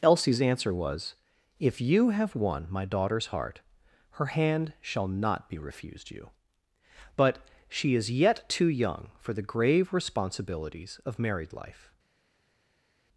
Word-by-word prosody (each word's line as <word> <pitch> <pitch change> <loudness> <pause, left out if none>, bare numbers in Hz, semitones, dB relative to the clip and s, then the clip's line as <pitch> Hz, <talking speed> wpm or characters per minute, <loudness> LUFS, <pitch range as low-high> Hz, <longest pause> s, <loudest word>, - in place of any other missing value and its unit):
Elsie's 160 -6 +6
answer 125 -5 +2
was, 80 -3 -4 0.4
"If - - +1
you 195 - +5
have 215 -3 0
won 90 - -2
my 95 0 -4
daughter's 100 +3 -1
heart, - - -6 0.5
her 150 - -3
hand 155 +1 +1
shall 95 - -3
not 95 0 -2
be - - -9
refused 75 -2 -13
you. - - -16 0.8
But 135 -1 +3 0.2
she 140 -5 +1
is 115 -2 0
yet 170 - +4
too 175 - +3
young 120 - -1
for - - -6
the 110 - -5
grave 145 - +3
responsibilities 95 - -4
of 130 -5 -7
married 100 -9 -3
life. - - -16
115 Hz, 135 wpm, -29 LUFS, 95-155 Hz, 0.8 s, Elsie's